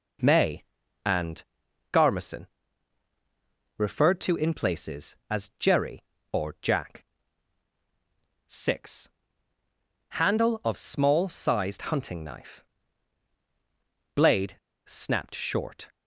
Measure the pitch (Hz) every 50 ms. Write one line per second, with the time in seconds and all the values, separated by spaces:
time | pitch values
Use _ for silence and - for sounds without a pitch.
0 | _ _ _ _ 123 127 156 170 113 80 76 85 _ _ _ _ _ _ _ _
1 | _ 104 95 90 85 82 80 - - _ _ _ _ _ _ _ _ _ - 165
2 | 156 139 104 92 90 - - 60 - _ _ _ _ _ _ _ _ _ _ _
3 | _ _ _ _ _ _ _ _ _ _ _ _ _ _ _ - 107 98 - -
4 | 151 170 190 185 - - 170 - 151 165 160 - - 98 85 - - - 71 73
5 | - - - _ _ _ 107 104 - - _ _ - 196 185 131 87 64 60 -
6 | _ _ _ _ _ _ - 85 78 78 80 _ - - 107 87 73 - _ -
7 | _ _ _ _ _ _ _ _ _ _ _ _ _ _ _ _ _ _ _ _
8 | _ _ _ _ _ _ _ _ _ _ - - - - 101 - - - - -
9 | - - _ _ _ _ _ _ _ _ _ _ _ _ _ _ _ _ _ _
10 | _ _ - - 160 185 214 214 226 233 226 214 - 117 107 - - - - -
11 | 139 143 147 165 185 180 - - - 156 123 104 92 95 101 - - - 160 143
12 | - - 87 82 78 76 62 - - - - - _ _ _ _ _ _ _ _
13 | _ _ _ _ _ _ _ _ _ _ _ _ _ _ _ _ _ _ _ _
14 | _ _ _ - 156 156 120 98 95 101 - _ _ _ _ _ _ - - -
15 | - - 127 92 - - - - - - - 107 73 - - - - - _ _
16 | _